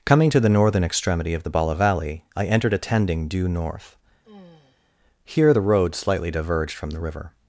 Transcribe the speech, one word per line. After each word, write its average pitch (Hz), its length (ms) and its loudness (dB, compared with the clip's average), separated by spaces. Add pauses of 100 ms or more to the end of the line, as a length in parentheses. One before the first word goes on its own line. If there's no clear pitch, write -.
Coming 151 280 4
to 143 80 4
the 113 100 4
northern 104 340 4
extremity 82 520 -2
of 80 80 -8
the 78 80 -6
Bala 80 240 0
valley, 80 480 -2 (120)
I 101 100 -4
entered 110 280 2
a 98 60 -2
tending 90 480 -2
due 90 200 -2
north. 82 480 -6 (1300)
Here 156 280 2
the 120 120 4
road 95 340 2
slightly 90 340 -4
diverged 80 460 -4
from 78 140 -10
the 80 100 -10
river. 78 340 -10 (160)